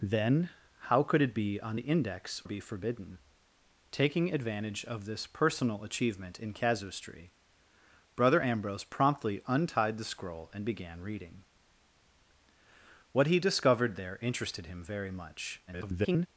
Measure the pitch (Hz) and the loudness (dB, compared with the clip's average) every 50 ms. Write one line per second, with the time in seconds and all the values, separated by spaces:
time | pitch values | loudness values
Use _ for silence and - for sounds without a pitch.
0 | 107 98 113 110 107 117 135 160 180 170 - - - _ _ _ - - 120 131 | 0 0 0 2 4 4 4 2 2 -2 -6 -18 -20 _ _ _ 0 4 4 4
1 | 147 - - 160 143 131 101 113 104 101 101 101 110 110 110 117 120 139 156 175 | 4 4 4 4 4 4 2 0 -2 0 -2 -4 -6 -6 -6 -6 -2 0 2 2
2 | 120 101 90 92 - - - - - - 104 98 - - 113 95 98 113 117 113 | 2 0 -4 -8 -10 -10 -12 -10 -8 -8 -8 -8 -8 -8 -10 -4 -4 -4 -4 -4
3 | 95 85 92 - _ _ _ _ _ _ _ _ _ _ _ _ _ _ - - | -10 -14 -14 -18 _ _ _ _ _ _ _ _ _ _ _ _ _ _ 0 2
4 | 139 147 - 175 170 - - 143 120 113 107 104 107 110 101 - - - 120 107 | 2 2 4 2 0 2 0 -2 -2 -2 -4 -2 -4 -4 -6 -6 -8 -6 -8 -8
5 | 98 104 110 - - - - - 156 160 - - 139 120 107 101 104 107 - - | -6 -8 -8 -8 -10 -12 0 2 2 2 2 2 0 0 0 -2 -8 -8 -2 0
6 | 127 117 101 95 92 90 90 - 110 107 101 - 123 117 117 101 98 95 - - | 0 0 0 -2 -10 -12 -10 -8 -8 -8 -4 0 2 2 2 2 -2 -10 -10 -12
7 | - - - 78 85 92 _ _ _ _ _ _ _ _ _ _ _ _ _ _ | -12 -14 -16 -16 -20 -20 _ _ _ _ _ _ _ _ _ _ _ _ _ _
8 | _ _ _ - 123 127 143 170 143 123 117 110 101 101 101 101 - _ - - | _ _ _ 4 6 6 6 6 4 2 0 0 -2 -4 -6 -6 -10 _ 2 4
9 | 139 139 147 - - 110 101 95 - - 127 143 170 170 - 120 110 107 110 110 | 4 4 4 4 -2 -2 -2 -2 -2 0 2 2 2 2 2 2 2 2 0 -4
10 | 110 - - - 101 90 85 82 82 - - 104 101 117 110 92 92 85 85 85 | -8 -8 -8 -8 -8 -8 -8 -10 -12 -10 -10 -6 -4 -4 -4 -6 -8 -12 -10 -10
11 | 90 104 107 101 90 82 - 95 95 _ _ _ _ _ _ _ _ _ _ _ | -8 -8 -8 -8 -10 -14 -16 -20 -20 _ _ _ _ _ _ _ _ _ _ _
12 | _ _ _ _ _ _ _ _ _ _ _ _ _ _ - - - - - - | _ _ _ _ _ _ _ _ _ _ _ _ _ _ -20 -20 -20 -20 -20 -20
13 | _ _ - 127 143 151 175 180 160 196 - - - 135 123 113 123 117 95 92 | _ _ 4 4 6 6 6 4 4 2 0 4 6 6 6 6 4 0 0 -4
14 | 95 92 95 - 117 120 120 - 110 - - - 82 80 90 87 85 90 104 101 | -8 -8 -8 -4 -4 -4 -2 -2 -4 -6 -6 -10 -12 -10 -10 -12 -8 -6 -6 -6
15 | 98 95 92 92 85 76 - - - - - - _ - 92 87 98 98 95 87 | -6 -6 -8 -10 -10 -12 -12 -12 -12 -12 -12 -14 _ -12 -10 -10 -6 -6 0 2
16 | 104 185 180 170 175 _ _ | 2 4 4 2 0 _ _